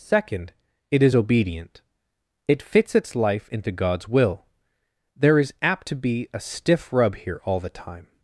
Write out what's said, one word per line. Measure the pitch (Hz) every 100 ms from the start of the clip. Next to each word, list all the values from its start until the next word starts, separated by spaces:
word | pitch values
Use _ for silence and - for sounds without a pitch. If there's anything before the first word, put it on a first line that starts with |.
Second, | - 214 - 95 87 _ _ _ _
it | 143
is | 135
obedient. | 123 107 120 92 82 82 - _ _ _ _ _ _ -
It | 143
fits | - 214 214 220
its | -
life | 123 107 101 _
into | 110 104
God's | 90 92 90 104
will. | 127 113 82 _ _ _ _ _ _ _
There | _ 143 151
is | 135 -
apt | 160 185 -
to |
be | 139 127 117 -
a | 107
stiff | - - - 165 -
rub | 127 113 -
here | - 85
all | - 92
the | 87
time. | - - 87 85 _